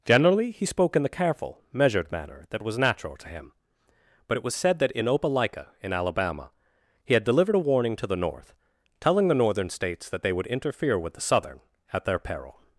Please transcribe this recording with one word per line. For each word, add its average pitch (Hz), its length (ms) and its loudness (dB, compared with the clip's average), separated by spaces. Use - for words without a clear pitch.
Generally 185 460 4
he 208 140 -4
spoke - 300 0
in 151 80 2
the - 140 -4
careful, - 440 -4
measured 104 400 2
manner 76 380 -10
that 107 140 -8
was 110 140 -4
natural 117 400 -2
to - 120 -18
him, 78 220 -14
but 117 100 -2
it 120 80 -4
was 123 120 -4
said 180 240 2
that 139 120 2
in 113 160 -2
Opelika, 131 640 0
in 95 120 -6
Alabama, 90 580 -2
he - 100 2
had 110 120 4
delivered 180 320 2
a 196 40 4
warning 127 380 2
to - 100 -8
the 95 100 0
North, - 360 -4
telling 185 300 2
the 156 60 4
Northern 104 340 2
states - 400 -6
that 92 140 -6
they 95 100 2
would 90 140 -2
interfere 135 520 -2
with 82 140 -6
the - 80 -16
Southern 90 400 0
at 95 120 -4
their 92 140 0
peril. 67 400 -10